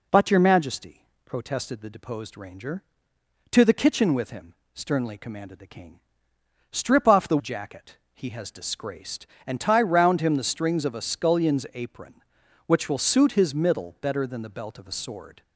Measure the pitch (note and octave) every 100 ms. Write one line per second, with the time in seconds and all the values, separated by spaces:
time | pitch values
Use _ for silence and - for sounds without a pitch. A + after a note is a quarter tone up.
0 | _ G3 G3 G3 F#3 F#3 C#3 - E2+ _
1 | _ _ _ B2+ - C3+ - A2+ G#2+ G#2+
2 | - A2 G#2+ - F#2 F#2 B2 F#3 _ _
3 | _ _ _ _ - - A3 - D4 -
4 | G#3 C3 A2 G#2 E2+ _ _ - - C#3+
5 | A#2+ G#2 A#2+ G#2 G2 F#2 F#2 - E2+ E2
6 | _ _ _ _ _ _ _ - - C4+
7 | A#3+ G3 - D3+ A#2+ A2 G#2 - - _
8 | _ _ B2+ G#2 G2 F2+ - - A2 F2
9 | - - - _ - B2+ - A3 G#3 F3
10 | F3 F3+ D#3+ C#3+ A#2+ - E3 E3+ C#3 A2+
11 | - - E3 E3+ E3 C#3 - B2 A#2+ -
12 | E2+ _ _ _ _ _ - E3 - C#3
13 | - B3+ C#4+ G#3 E3+ C#3+ F3 D3+ F2 _
14 | C#3 C#3 C3 B2 A2 F#2+ G#2+ - F#2+ -
15 | - G#2 D#2 - _